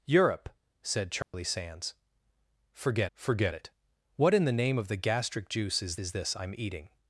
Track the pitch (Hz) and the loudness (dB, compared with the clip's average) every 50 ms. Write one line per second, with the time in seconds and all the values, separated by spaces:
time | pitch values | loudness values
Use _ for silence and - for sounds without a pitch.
0 | _ - 143 180 190 139 87 - _ - _ _ _ _ _ _ - - - 110 | _ 4 6 6 6 6 2 0 _ -20 _ _ _ _ _ _ -8 -4 -2 -2
1 | 98 87 - - - _ - 90 87 - - 92 87 85 82 85 - - - _ | -2 -2 -4 -6 -6 _ -8 -6 -4 -4 -4 -4 -6 -8 -10 -10 -10 -10 -10 _
2 | _ _ _ _ _ _ _ _ _ _ _ _ _ _ _ - - 135 117 117 | _ _ _ _ _ _ _ _ _ _ _ _ _ _ _ -2 -2 0 2 2
3 | 101 87 _ - - - 123 101 107 90 82 80 - - _ _ _ _ _ _ | 0 0 _ -4 -2 0 2 2 2 0 0 -4 -12 -16 _ _ _ _ _ _
4 | _ _ _ - 143 175 202 208 170 135 120 117 120 131 135 123 104 98 107 95 | _ _ _ 4 4 6 6 6 4 4 2 2 2 2 2 0 0 -2 -4 -2
5 | - 110 110 123 120 - - 113 104 _ - 117 107 98 - - 101 90 87 - | 0 0 0 0 -2 -4 -6 -6 -8 _ -4 -2 -2 0 -2 -2 -4 -4 -6 -6
6 | 98 87 - 98 85 - - 95 95 92 98 - 117 101 92 80 78 - _ _ | -6 -4 -4 -4 -4 -4 -4 -4 -6 -8 -6 -6 -6 -6 -6 -8 -12 -14 _ _
7 | _ | _